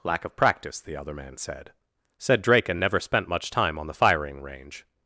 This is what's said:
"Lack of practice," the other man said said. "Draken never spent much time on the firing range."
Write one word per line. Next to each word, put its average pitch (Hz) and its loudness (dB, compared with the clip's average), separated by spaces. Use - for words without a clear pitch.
"Lack 85 -2
of 87 -10
practice," - 0
the - -10
other 73 -8
man 67 -12
said - -12
said. 120 2
"Draken 101 4
never 95 0
spent 98 -2
much 85 -4
time 82 0
on 76 -8
the 78 -10
firing 73 2
range." 69 -16